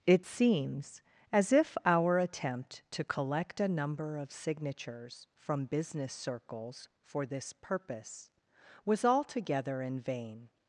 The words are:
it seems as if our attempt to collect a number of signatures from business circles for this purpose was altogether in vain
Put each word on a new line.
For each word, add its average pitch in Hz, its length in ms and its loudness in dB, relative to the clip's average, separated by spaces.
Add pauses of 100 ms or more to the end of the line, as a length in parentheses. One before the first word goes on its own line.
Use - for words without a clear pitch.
it 180 200 6
seems 143 760 2 (300)
as 208 200 4
if 302 340 6
our 175 320 6
attempt 139 640 -4 (100)
to 156 120 -6
collect 143 560 -4
a 202 80 2
number 151 500 -4
of 143 140 -8
signatures 139 960 -8 (100)
from 143 280 -2
business 147 460 -4
circles 120 760 -8 (160)
for 143 220 -4
this 127 280 -8
purpose - 760 -8 (560)
was 214 200 2
altogether 151 760 0
in 131 180 -4
vain 117 500 -8 (180)